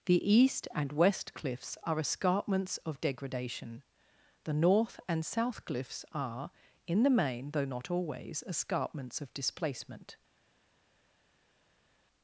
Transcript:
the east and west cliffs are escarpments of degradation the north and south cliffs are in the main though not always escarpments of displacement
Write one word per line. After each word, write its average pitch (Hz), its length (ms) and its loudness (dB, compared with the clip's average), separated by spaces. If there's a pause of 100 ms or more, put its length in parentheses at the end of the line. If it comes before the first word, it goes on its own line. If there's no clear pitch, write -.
the 180 260 4
east 247 420 6
and 143 180 0
west 165 440 4
cliffs - 480 -6
are 156 160 0
escarpments 190 760 0
of 151 240 -6
degradation 127 840 -6 (640)
the 156 80 -2
north 185 540 4
and 160 160 0
south 233 400 -4
cliffs - 480 -6
are 135 380 -4 (380)
in 190 160 4
the 277 80 6
main 143 400 2
though 143 140 0
not 131 260 -4
always 175 560 -4
escarpments 143 760 -4
of 139 140 -10
displacement - 840 -6 (2000)